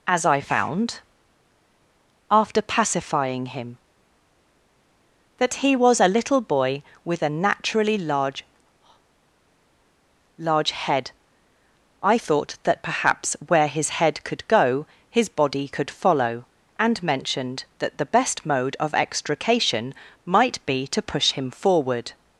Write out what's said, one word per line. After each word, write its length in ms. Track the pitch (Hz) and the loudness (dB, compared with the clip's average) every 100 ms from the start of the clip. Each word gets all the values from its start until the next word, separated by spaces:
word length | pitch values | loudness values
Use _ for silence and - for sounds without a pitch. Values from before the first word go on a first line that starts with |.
| - | 0
As 180 | 175 | 2
I 160 | 165 143 | 2 2
found 600 | - 127 101 165 233 - _ _ _ _ _ _ _ _ _ _ _ _ _ | 0 -2 0 -2 -4 -6 _ _ _ _ _ _ _ _ _ _ _ _ _
(after 300 | 214 214 214 | 2 4 -2
pacifying 840 | - - 208 175 - 151 131 127 127 | 0 -2 0 -2 -2 -2 0 -4 -6
him) 320 | 127 120 120 _ _ _ _ _ _ _ _ _ _ _ _ _ _ _ _ | -8 -12 -14 _ _ _ _ _ _ _ _ _ _ _ _ _ _ _ _
that 180 | 247 - | -2 0
he 200 | 277 269 | 0 4
was 240 | 247 233 | 4 6
a 80 | 185 | 4
little 340 | 208 - 269 | 4 2 0
boy 420 | 220 143 131 139 - - | 2 0 0 -2 -10 -14
with 180 | - 170 | -6 -2
a 80 | 151 | -2
naturally 680 | 151 202 - - 220 214 214 | 0 0 -2 -2 -2 0 -2
large 480 | 156 143 139 - _ _ _ _ _ _ _ _ _ _ _ _ _ _ _ _ _ _ _ - | 0 0 -2 -6 _ _ _ _ _ _ _ _ _ _ _ _ _ _ _ _ _ _ _ -8
large 340 | 165 156 151 | 0 0 0
head, 400 | - - 139 127 _ _ _ _ _ _ _ _ _ | -4 -2 -2 -2 _ _ _ _ _ _ _ _ _
I 160 | 190 | 0
thought 420 | 226 - 147 - - | 0 2 0 0 -4
that 200 | - - | -2 -2
perhaps 520 | - - 147 - - - 147 | -4 0 0 0 -4 -8 0
where 200 | 165 151 | 2 2
his 220 | 147 147 | -2 -4
head 340 | - 160 151 | 0 0 0
could 240 | - 147 - | -10 -10 2
go, 380 | 214 135 131 151 _ _ | 4 4 0 -6 _ _
his 200 | 233 214 | -2 -2
body 380 | - 143 139 139 | 0 0 0 -6
could 220 | - 139 | -6 -6
follow, 560 | - 196 151 120 117 - _ _ - | 0 2 2 0 -4 -12 _ _ -2
and 240 | 226 214 | -2 0
mentioned 640 | 170 135 131 - 127 131 - _ | -2 -2 -2 -6 -6 -10 -14 _
that 200 | - - | -8 -4
the 140 | 151 | 0
best 340 | 233 254 - 156 | 2 0 -6 -2
mode 300 | 135 127 - | 0 -2 -4
of 140 | 151 | -2
extrication 1000 | - 151 - - 147 - 240 - 113 123 - - _ - | 0 -2 -6 -6 -4 0 0 0 -2 -6 -12 -20 _ 0
might 380 | 190 254 - - | 2 2 -2 -4
be 220 | 131 139 | -4 -2
to 140 | - | -6
push 300 | - 147 - | -4 -2 -2
him 180 | - 131 | -2 -8
forward. 640 | - 196 175 131 120 - - _ | -2 2 2 2 -4 -6 -18 _